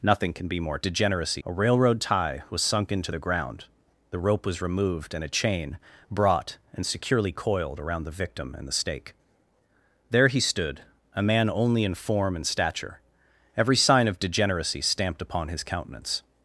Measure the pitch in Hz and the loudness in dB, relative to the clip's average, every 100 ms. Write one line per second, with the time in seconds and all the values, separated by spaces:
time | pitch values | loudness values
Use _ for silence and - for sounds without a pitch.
0 | 104 101 92 - 90 87 80 73 95 85 | 4 4 2 -4 -4 -2 -2 -2 -2 2
1 | 101 92 78 - - 90 110 123 127 113 | 2 2 -2 -4 -6 0 4 6 4 4
2 | - 98 82 67 - 85 - 107 101 98 | 2 0 0 -4 -8 -4 0 0 0 -2
3 | 87 80 87 90 65 55 - _ _ _ | -2 -4 -2 -2 -2 -10 -18 _ _ _
4 | _ 90 95 104 101 85 90 92 98 82 | _ -2 0 2 0 -2 -2 0 0 0
5 | 76 80 78 - 113 92 73 80 - - | -6 -8 -4 -2 0 -2 -4 -10 -16 -20
6 | _ 101 101 85 - - _ - 95 - | _ 2 4 4 0 -16 _ -8 -6 -6
7 | - 127 101 - - 98 76 69 76 85 | 0 2 2 -2 -2 0 -2 -6 -4 -4
8 | 78 85 90 - 65 - 67 - - 69 | -6 -6 -6 -6 -10 -10 -6 -4 -4 -6
9 | - _ _ _ _ _ _ _ _ _ | -10 _ _ _ _ _ _ _ _ _
10 | _ 117 131 127 - - 80 - - _ | _ 4 6 4 0 0 -2 -4 -16 _
11 | _ - 104 113 110 90 120 117 104 87 | _ 0 2 4 2 2 2 4 2 -2
12 | - 104 98 87 - - 82 - - - | -2 0 0 -2 -4 0 0 -2 -12 -16
13 | _ _ _ _ _ - 113 127 - 131 | _ _ _ _ _ 0 2 4 6 6
14 | 113 95 95 82 101 90 76 - - - | 4 0 -2 2 2 2 -2 -4 -2 0
15 | 92 82 - 87 80 82 - 87 - 62 | -2 -4 -4 -4 -4 -6 -6 -6 -6 -12
16 | - - _ _ | -6 -6 _ _